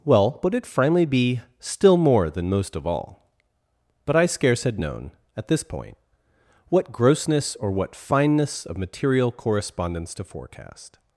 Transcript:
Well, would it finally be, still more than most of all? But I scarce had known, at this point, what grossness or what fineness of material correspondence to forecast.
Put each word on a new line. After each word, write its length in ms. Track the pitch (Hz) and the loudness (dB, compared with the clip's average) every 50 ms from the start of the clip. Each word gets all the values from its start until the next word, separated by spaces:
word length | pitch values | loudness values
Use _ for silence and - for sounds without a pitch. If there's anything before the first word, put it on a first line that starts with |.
| _ | _
Well, 380 | 147 131 104 98 117 147 - | 4 4 6 6 4 0 -2
would 120 | - 185 208 | -4 -2 -2
it 100 | 247 - | -2 -6
finally 400 | - - - 131 151 165 175 175 | -4 -2 0 2 2 2 2 2
be, 360 | 147 131 127 123 123 123 120 - _ _ _ | 2 2 2 2 0 -2 -4 -8 _ _ _
still 380 | - - - - - 196 180 | -14 -14 -4 4 6 6 6
more 340 | 175 165 143 127 107 87 78 | 6 6 4 4 4 2 0
than 180 | 76 90 87 90 | -2 -4 -2 0
most 280 | 95 101 95 - - | 0 0 -2 -4 -8
of 100 | 82 69 | -8 -4
all? 460 | 85 87 64 - - - _ _ _ _ _ _ _ _ _ _ _ _ _ _ _ _ _ _ | -4 -4 -4 -6 -12 -20 _ _ _ _ _ _ _ _ _ _ _ _ _ _ _ _ _ _
But 100 | - 147 | 0 2
I 120 | 160 175 | 2 2
scarce 360 | 170 - - - 131 120 - | 0 0 0 2 2 2 2
had 160 | - 131 110 95 | -2 -4 -4 -2
known, 320 | 82 73 62 57 64 67 _ _ _ _ _ | -6 -6 -6 -8 -12 -16 _ _ _ _ _
at 120 | 113 - - | -14 -4 -4
this 140 | 160 151 | -4 -4
point, 340 | - _ - 71 55 52 - _ _ _ _ _ _ _ _ _ _ _ _ _ _ _ | -4 _ -12 -12 -12 -14 -18 _ _ _ _ _ _ _ _ _ _ _ _ _ _ _
what 240 | 170 185 - - | 0 0 0 -2
grossness 640 | 117 - 117 127 156 - - 156 151 147 135 - - | -4 2 4 4 4 4 0 -2 -2 -2 -2 -4 -10
or 140 | - - 101 | -6 -6 -4
what 260 | 95 95 92 - - | -2 -2 -4 -4 -8
fineness 680 | - - - 143 139 143 147 151 151 147 139 - - - | -20 -4 0 0 2 4 4 2 2 0 -2 -4 -12 -12
of 120 | - - | -10 -8
material 560 | 95 95 92 - - - 139 131 131 127 120 | -8 -8 -8 -6 -4 -2 0 0 2 0 -2
correspondence 840 | - - - 117 107 104 - - _ - 87 85 85 85 82 - - | -4 -4 -2 -2 -2 -2 -2 -6 _ -6 -4 -4 -4 -6 -8 -10 -12
to 100 | - 98 | -14 -14
forecast. 760 | _ - 80 - - - - - 50 - - - - _ _ _ _ _ | _ -14 -16 -16 -16 -18 -18 -18 -18 -20 -20 -20 -20 _ _ _ _ _